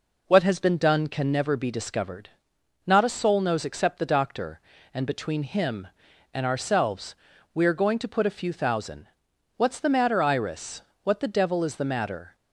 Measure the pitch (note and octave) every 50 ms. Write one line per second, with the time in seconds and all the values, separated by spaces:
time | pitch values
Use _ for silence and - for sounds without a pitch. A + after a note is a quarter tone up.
0 | _ _ _ _ _ _ F#3 F#3+ E3+ G3 F#3 - - F#3 F3+ D#3 E3+ D#3 D#3 D3+
1 | D#3 D3 - D3 C#3+ C#3 C#3+ C#3+ C#3+ D3 D3 A#2+ B2+ B2 A2+ A#2 - - - A#2
2 | G2 F#2 F2+ F#2+ G#2+ - _ _ _ _ _ _ _ _ _ _ _ F#3 F#3+ G3+
3 | G#3+ A#3+ - - - G#3+ G3+ G3+ F#3+ F3+ E3+ D#3 - C#3 - - - F3 - -
4 | E3 C3 D3+ C#3 C#3 - - - F#2 D#2+ D#2 - _ _ - - - _ - C3
5 | C3+ B2 C#3 - - - D#3 D3+ C#3+ C3 - G3+ F3+ C3+ A2+ G2+ F2+ F2+ _ _
6 | _ _ _ _ _ _ _ C3 C3 B2+ C3 B2 - - G#3+ F#3 C#3 A2 G2 G2
7 | - - - _ _ _ _ - _ _ _ D#3+ E3+ E3+ E3 C#3+ G3 G#3 A3+ A3+
8 | - A3+ - A#3 G#3 G#3 - - - F3 E3 - D3 B2+ A#2 A2 G2+ - D2+ D2
9 | D2 _ _ _ _ _ _ _ _ _ _ - A3+ B3+ - - - D4+ C4+ B3+
10 | B3 A#3 A#3 F#3+ D3+ C#3+ C#3+ B2+ A2 F2+ D#2+ - - - - - _ _ _ _
11 | _ F#3+ G#3 - - A3+ G3+ G#3 F#3+ E3+ F3+ F3 E3 D#3 - - C#3+ C3+ C3 A#2+
12 | G#2+ G2 F#2+ E2 E2+ F2+ _ _ _ _